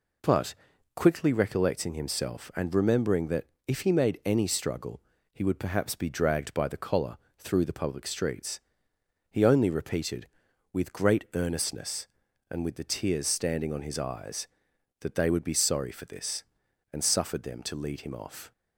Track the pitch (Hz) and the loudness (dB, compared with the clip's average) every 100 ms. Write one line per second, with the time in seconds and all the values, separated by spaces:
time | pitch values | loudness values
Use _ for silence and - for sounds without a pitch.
0 | _ _ - 92 58 - _ _ _ - | _ _ 2 2 2 -12 _ _ _ 4
1 | 175 165 156 113 101 95 92 - 87 78 | 4 6 0 2 2 2 2 0 -6 -4
2 | 71 - 64 58 - - 90 95 104 120 | -4 -4 -4 -8 -10 -4 2 4 6 4
3 | 107 90 80 82 - _ - 135 190 170 | 4 0 2 -2 -4 _ -6 0 2 4
4 | 123 - 101 110 98 - - 62 58 57 | 2 0 0 2 2 -2 -2 -4 -8 -12
5 | _ _ _ - 98 90 95 98 - - | _ _ _ -2 0 0 0 -2 -2 -4
6 | 85 - 80 76 71 - 71 69 - 95 | -4 2 2 2 -2 -2 -2 -4 0 0
7 | 65 60 _ _ - 95 85 - 76 67 | 0 -8 _ _ 0 2 2 -2 -6 -6
8 | - - 78 58 - - _ _ _ _ | -8 -4 -4 -4 -10 -12 _ _ _ _
9 | _ _ _ 104 107 139 101 78 - 87 | _ _ _ 4 6 8 4 0 -2 -4
10 | 78 62 - _ _ _ _ 92 90 - | -2 -8 -10 _ _ _ _ -4 -4 2
11 | 101 107 - 87 87 82 - 57 - - | 4 4 0 -2 0 -2 -4 -6 -8 -10
12 | - _ _ _ _ 85 82 - 78 - | -10 _ _ _ _ -4 -4 -6 -8 -2
13 | 101 80 71 - 85 82 78 73 73 71 | 0 0 -2 -2 0 0 -2 -4 -6 -6
14 | 65 60 50 - - _ _ _ _ _ | -6 -6 -10 -10 -12 _ _ _ _ _
15 | 80 - 82 85 - 73 - 76 64 - | -4 0 2 2 0 0 2 0 -4 -10
16 | - 50 - - _ _ _ _ _ 76 | -14 -10 -8 -8 _ _ _ _ _ -4
17 | - - 82 82 - 60 - 73 73 71 | 0 0 0 -6 -8 -10 -8 -6 -6 -6
18 | 73 62 50 - - _ _ | -8 -10 -12 -14 -18 _ _